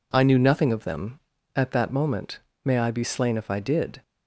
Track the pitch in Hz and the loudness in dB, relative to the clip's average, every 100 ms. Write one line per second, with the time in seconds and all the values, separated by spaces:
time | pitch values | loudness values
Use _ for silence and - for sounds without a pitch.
0 | _ 131 135 131 131 143 139 110 - 78 | _ 2 4 6 4 4 0 0 -4 -6
1 | 101 135 _ _ _ - 131 127 113 135 | -8 -12 _ _ _ -4 -2 0 -2 -2
2 | 151 104 - - _ _ 135 123 117 117 | -2 -2 -6 -16 _ _ -2 0 0 -4
3 | 117 - 123 110 - 101 104 160 78 - | -6 -2 -2 -2 -4 -6 -2 -2 -2 -8
4 | _ _ | _ _